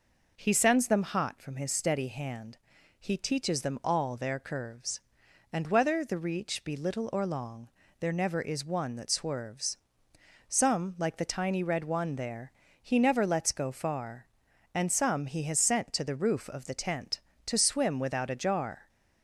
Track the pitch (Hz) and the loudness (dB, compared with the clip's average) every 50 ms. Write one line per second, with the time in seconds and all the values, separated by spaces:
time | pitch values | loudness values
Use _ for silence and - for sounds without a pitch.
0 | _ _ _ _ _ _ _ - - 208 202 - - 226 240 254 247 - 220 202 | _ _ _ _ _ _ _ -2 0 2 4 6 6 6 6 6 4 4 2 2
1 | 185 - - 190 156 117 - _ - - 135 131 143 135 - - - 170 156 139 | 2 0 0 0 0 0 -4 _ -12 -10 -6 -6 -4 -2 -2 0 2 2 2 2
2 | 131 127 110 139 143 135 120 113 110 113 117 _ _ _ _ - _ _ _ _ | 0 -4 -6 -6 -6 -6 -6 -8 -10 -14 -16 _ _ _ _ -20 _ _ _ _
3 | - - 202 180 - - 269 269 - - 165 139 - 139 139 127 - - 175 165 | -4 -4 -4 -2 0 0 0 0 0 0 -2 0 0 -2 -4 -2 0 0 2 2
4 | 143 127 123 120 127 131 135 135 _ - 151 135 120 117 113 120 - - - - | 0 -2 -4 -4 -2 -2 -4 -4 _ -6 -6 -6 -6 -8 -12 -10 -8 -8 -8 -8
5 | _ _ _ _ _ - - - _ _ - 165 160 151 196 226 262 302 320 330 | _ _ _ _ _ -20 -20 -20 _ _ -4 -4 0 4 4 6 6 6 2 0
6 | 302 - 190 170 165 170 165 180 - - - - _ 156 147 139 147 180 190 220 | 0 -2 -4 -2 -2 -2 -2 -4 -4 -6 -8 -6 _ -6 -4 -2 -2 -2 -2 -2
7 | 226 - - 196 196 185 160 135 123 113 117 117 117 - _ _ _ _ _ _ | -4 -2 -2 -2 -2 0 -2 -4 -4 -6 -10 -14 -16 -18 _ _ _ _ _ _
8 | 165 170 165 175 185 190 165 165 - - 156 139 139 156 180 180 156 123 120 117 | -4 -2 0 0 0 0 0 -2 -2 -2 -4 -4 -4 -2 -2 -2 -2 -2 -4 -6
9 | 113 - - - - 160 143 123 117 110 107 135 - - - _ _ _ _ _ | -2 -2 -2 -2 0 -4 -4 -4 -6 -8 -10 -6 -6 -6 -6 _ _ _ _ _
10 | _ _ - - - - - - _ _ - - 262 269 240 175 175 190 180 175 | _ _ -20 -20 -20 -20 -20 -20 _ _ 2 4 6 6 4 2 0 -4 -2 -2
11 | 170 165 - - 170 - - - 185 190 190 185 180 170 170 165 151 151 160 170 | -2 -2 0 -2 -4 -2 -2 -2 0 0 0 0 2 2 0 0 0 0 -2 0
12 | 170 165 143 131 127 120 117 113 123 135 _ _ _ _ _ _ _ - 247 247 | 0 -2 -2 -4 -4 -6 -6 -8 -12 -14 _ _ _ _ _ _ _ 2 4 6
13 | 240 269 269 247 214 180 170 160 - - - - 143 131 127 - - 160 151 131 | 6 6 6 4 4 4 2 2 2 0 -2 0 -4 -4 -4 -2 -2 -2 -2 -2
14 | 120 113 117 123 - _ _ _ _ _ _ _ _ _ - 180 180 180 - - | -6 -8 -10 -14 -18 _ _ _ _ _ _ _ _ _ -2 0 0 2 2 2
15 | 277 262 175 143 143 131 139 165 147 151 160 - - - 233 233 - - - - | 2 2 2 0 -2 -2 -4 -4 -2 0 0 2 4 4 4 2 0 -2 -4 -4
16 | 147 143 139 135 180 226 190 131 - - - 135 127 - 131 - - 185 170 131 | -2 -2 -2 0 2 2 2 0 -2 -8 -10 -10 -8 -6 -6 -4 -2 -2 -4 -4
17 | - - - - _ _ _ _ _ - 240 220 - - - 285 277 196 147 131 | -4 -6 -8 -8 _ _ _ _ _ -2 2 4 4 4 4 2 2 2 2 0
18 | 131 135 135 127 127 127 131 127 - 190 196 180 135 113 78 - - _ _ _ | -2 0 0 -2 -2 -2 -4 -2 0 0 0 0 -2 -4 -8 -12 -18 _ _ _
19 | _ _ _ _ | _ _ _ _